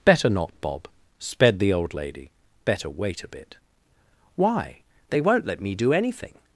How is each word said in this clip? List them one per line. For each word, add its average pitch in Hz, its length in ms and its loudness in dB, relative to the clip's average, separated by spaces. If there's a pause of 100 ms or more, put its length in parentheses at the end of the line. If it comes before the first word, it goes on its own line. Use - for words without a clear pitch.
"Better 165 260 6
not, 92 220 0 (100)
Bob!" 73 260 -8 (320)
sped 113 400 4
the 98 140 2
old 85 200 -2
lady. 71 380 -10 (340)
"Better 98 240 -2
wait 92 340 -6
a - 40 -18
bit!" - 280 -20 (800)
"Why, 180 440 -2 (300)
they 147 120 0
won't 208 240 2
let 90 160 -6
me 98 140 -4
do 117 180 2
anything!" 226 400 -4 (220)